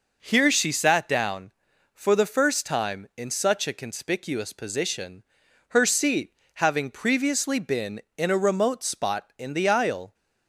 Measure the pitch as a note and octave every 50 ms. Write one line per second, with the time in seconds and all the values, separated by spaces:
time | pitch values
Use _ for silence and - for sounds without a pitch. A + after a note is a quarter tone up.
0 | _ _ _ _ _ - A3 B3 C#4 D4 C#4 - - E3 C#3 - - D#3 E3 E3+
1 | - - C#3 A#2+ A2+ G#2 F#2+ F#2+ F#2+ G#2 _ _ _ _ _ _ _ _ _ -
2 | - G3+ G#3 G3+ G#3+ - - C4 C#4 D4 C4+ - - - D#3+ A#2+ A2 G#2 G2 G2
3 | G2 - _ - A#2+ B2 - - - G3 G#3 G3+ - D3+ C3 - C3 A#2 - -
4 | - - F3 F#3 - - C#3+ A2 G#2 - - - A#2 G#2 G2 C3 F3 F3 - -
5 | F#2+ F2+ F2+ F#2+ _ _ _ _ _ _ _ _ _ _ - A#3+ B3 - - -
6 | - D4 B3+ D#3 - - _ _ _ _ _ - E3+ D#3+ D3 D3+ C#3 C3 - -
7 | - A#3 C4 B3+ C4+ C#4+ C#4+ - - C4+ C4+ B3+ D#3+ - C3+ A#2+ G#2+ G2+ G#2 A2
8 | _ _ _ - D#3+ F3+ G3 F#3+ F#3+ G3+ F#3+ F#3+ G#3 A#3+ C4 B3 - - - _
9 | A#2 G2+ G2+ G#2 _ _ _ - B2+ C3 C#3+ E3 F#3 G3 G#3 A#3+ B3 F3+ G#2+ F2+
10 | F#2 G2 _ _ _ _ _ _ _